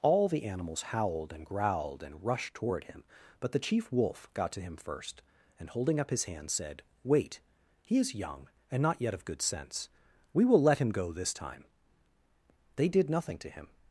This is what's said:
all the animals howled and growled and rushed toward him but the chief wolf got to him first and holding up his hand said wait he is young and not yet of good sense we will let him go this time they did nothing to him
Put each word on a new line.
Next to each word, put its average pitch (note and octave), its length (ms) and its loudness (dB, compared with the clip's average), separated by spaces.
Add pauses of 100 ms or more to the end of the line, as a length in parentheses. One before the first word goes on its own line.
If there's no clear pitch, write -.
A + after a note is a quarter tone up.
all G3 260 4
the E3 160 0
animals F2+ 400 -6
howled E2+ 480 -2
and D#2 140 -12
growled E2 560 -2
and D2 220 -14
rushed A#2+ 300 -2
toward A2 320 -4
him - 180 -16 (360)
but B2+ 120 -4
the C#3 80 2
chief - 320 0
wolf A#2 420 0
got F2+ 200 -2
to F#2+ 80 -6
him F2 160 -8
first - 440 -10 (380)
and D#2 100 -12
holding D3 300 0
up C#3 100 -2
his B2 160 0
hand D#2 280 -8
said D2+ 320 -6 (200)
wait C3+ 380 2 (420)
he B3 140 0
is - 180 2
young D2 340 -8 (220)
and C3 120 2
not D#3+ 180 2
yet A#2 120 0
of F#2 120 -10
good D#2+ 160 -6
sense - 480 -6 (440)
we G3+ 120 6
will A#3+ 160 8
let C#3+ 180 6
him A#2+ 120 4
go F2+ 200 -2
this F2 220 -4
time B1+ 340 -10 (1080)
they D3+ 140 2
did F3 200 4
nothing D#3 300 -2
to - 100 -12
him D2 200 -14 (220)